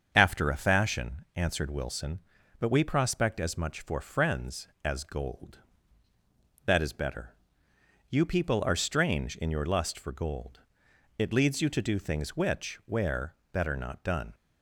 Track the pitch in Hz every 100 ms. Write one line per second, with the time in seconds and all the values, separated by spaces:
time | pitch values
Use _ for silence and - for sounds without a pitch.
0 | _ 104 95 - 76 69 101 95 - -
1 | 60 65 - - 82 - 73 71 64 -
2 | 71 87 _ _ _ - 117 135 156 147
3 | 127 - 113 - 82 - 80 - - 73
4 | - - 160 76 64 - - _ 78 67
5 | - 76 67 - - - _ _ _ _
6 | _ _ _ _ _ _ - 87 73 -
7 | 71 - 57 _ _ _ _ _ _ _
8 | _ 135 170 180 170 113 - 85 - 147
9 | 170 80 65 - 80 78 76 95 80 -
10 | 78 71 82 67 - - _ _ _ _
11 | _ - 101 113 143 135 151 139 110 101
12 | - 76 76 - 185 - - - - 113
13 | 92 64 67 _ _ 92 80 69 64 -
14 | - 85 53 - _ _